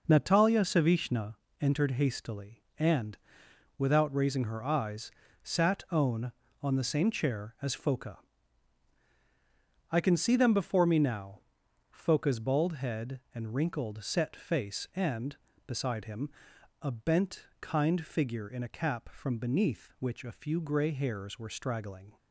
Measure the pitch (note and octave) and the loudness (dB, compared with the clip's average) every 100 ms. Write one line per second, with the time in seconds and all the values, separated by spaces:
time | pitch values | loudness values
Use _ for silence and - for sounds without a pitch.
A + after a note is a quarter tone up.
0 | - D3+ - G3+ A3 A3+ F#3+ F3+ D#3 F3 | 6 4 6 4 6 4 4 4 4 4
1 | - A#2 G#2 - _ _ C#3+ C#3+ C#3+ B2+ | 2 -2 -2 -10 _ _ 0 2 0 2
2 | C#3 - - G#2 G2+ A2+ _ - D#3+ D3 | 0 -2 -8 -10 -12 -20 _ 0 2 2
3 | G#2+ G#2 _ - - _ _ - C3+ D3+ | 0 -10 _ -20 -20 _ _ -4 2 4
4 | D3+ C#3 C#3 C3 A2 A2+ B2 D3+ G#2+ G#2+ | 4 2 0 0 -2 -4 -2 -2 -2 -8
5 | - - _ _ - - E3+ G3 - D#3+ | -14 -18 _ _ -6 0 0 0 -2 0
6 | C3+ A2+ B2 _ _ _ C#3+ C3+ B2 D3 | 2 0 -6 _ _ _ -2 0 0 2
7 | G#3 - C#3+ G#2+ G#2+ _ C#3 - - B2+ | 0 2 -2 -2 -8 _ -6 -2 -2 -2
8 | A2 - _ _ _ _ _ _ _ _ | -4 -14 _ _ _ _ _ _ _ _
9 | _ _ _ _ _ _ _ _ _ F3 | _ _ _ _ _ _ _ _ _ 2
10 | F#3 E3+ - A#3+ B3 G3 - F#3 F3 E3 | 4 2 2 4 4 4 2 4 4 4
11 | C#3 G#2+ G2 G2+ _ _ _ _ _ - | 2 0 -8 -18 _ _ _ _ _ -6
12 | - D#3 D3 A#2 A2+ C#3 F3 D3 B2+ A2 | 2 2 2 -2 0 0 0 -2 -4 -4
13 | A#2+ C3 _ A#2 A2+ A#2+ E3 D#3+ A2+ G#2+ | -8 -10 _ -8 -4 -2 -2 -2 -6 -6
14 | - - D#3 - - D#3+ G2+ - - F#3 | -4 -2 -2 -6 -4 -2 -2 -10 -10 -4
15 | F3 A#2 B2+ - _ _ - A#2+ C3 A2+ | -2 -2 -6 -10 _ _ -10 -6 -4 -4
16 | G#2+ G#2+ C#3+ - - - - _ D3 A#2 | -6 -8 -8 -10 -20 -20 -20 _ -8 -4
17 | D#3+ E3 F#3+ - - _ - D3+ D3+ F3 | 0 2 0 -6 -20 _ -4 0 2 0
18 | D#3 - C3+ A#2 G2+ B2 B2 - D#3+ A#2+ | -2 -2 -2 -4 -6 -8 -8 -4 -4 -4
19 | - - C3+ A2+ A#2+ C3 G3 G#2+ - _ | -8 -8 -4 -2 0 2 2 -2 -12 _
20 | B2+ - A#2+ - D3 E3 D3+ D3 D3+ C#3 | -6 -6 -12 -10 -4 -4 -2 0 0 -2
21 | C#3 G#2 G2 - A2+ - C3+ A2+ G#2 F#2+ | -4 -4 -8 -10 -12 -8 -6 -6 -8 -12
22 | G2 - _ | -18 -20 _